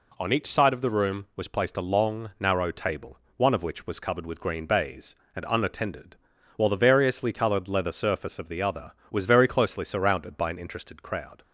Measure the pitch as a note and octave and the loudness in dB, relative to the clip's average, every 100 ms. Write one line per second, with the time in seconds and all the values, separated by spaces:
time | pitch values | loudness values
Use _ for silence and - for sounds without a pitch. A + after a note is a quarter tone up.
0 | _ _ F#2 C#3+ D3 - C#3 B2+ B2 G#2+ | _ _ -2 -2 0 4 4 4 0 2
1 | G2 G2 G2 - F2 - F2+ - F2+ G2 | 0 -2 -8 -10 -6 -2 -2 -4 0 2
2 | A2 A2 A2 _ F#2+ F#2 F2 - F#2 D2+ | 2 -2 -12 _ 0 2 0 -2 -6 -6
3 | - - _ - C3 A2 E2 - - - | -10 -18 _ 0 2 2 -2 -6 -10 -8
4 | - E2+ E2 E2 F#2 D#2+ D#2+ G#2 C#2+ B1+ | -6 -6 -6 -6 -4 -4 0 0 0 -8
5 | - - _ - - A2+ G2+ - G#2+ - | -18 -20 _ -12 -2 0 0 -4 -6 -6
6 | - - _ _ _ - G#2+ G2 A#2+ C3+ | -18 -20 _ _ _ 0 0 6 6 6
7 | C3+ - A#2+ - A2+ G2+ F#2 G2 E2+ - | 4 0 -4 0 0 0 0 -2 0 -2
8 | A2 F#2 F#2 - E2 E2+ G2 D2+ D2+ _ | 0 0 -4 -10 -8 -2 -2 -4 -14 _
9 | _ G#2 F#2 A#2+ B2+ - A2 - E2+ G2+ | _ -4 4 6 6 4 0 0 -4 0
10 | G2 F#2 - D#2 E2+ F2+ F2 F2+ - E2 | 2 2 -4 -4 -4 -4 -10 -12 -14 -18
11 | - F2+ D2 - _ | -6 -6 -6 -20 _